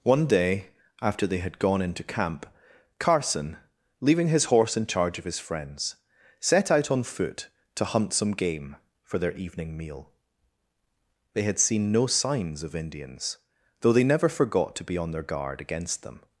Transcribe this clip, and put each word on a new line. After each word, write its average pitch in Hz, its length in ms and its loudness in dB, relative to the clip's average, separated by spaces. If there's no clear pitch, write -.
One 139 220 6
day, 98 440 2
after 104 280 0
they 92 100 -2
had 90 220 -6
gone 98 200 2
into 90 240 -4
camp, 82 440 -4
Carson, 85 600 0
leaving 165 300 4
his 151 160 4
horse 113 300 4
in 110 120 0
charge 87 320 0
of 87 60 -16
his 87 120 -6
friends, 71 580 -8
set 190 320 2
out 147 180 4
on 131 140 2
foot - 460 -6
to 107 100 0
hunt 104 260 0
some 104 200 0
game 78 460 -4
for - 160 -4
their 87 180 -2
evening 82 400 -8
meal. 76 320 -12
They 104 100 0
had 101 160 -2
seen 104 320 0
no 117 160 2
signs 92 560 -2
of 76 120 -10
Indians, 73 600 -10
though 117 120 6
they 123 100 6
never 147 240 4
forgot 110 500 0
to - 60 -10
be 87 140 -4
on 85 140 -4
their 80 100 -4
guard 71 400 -6
against 82 400 -6
them. - 200 -16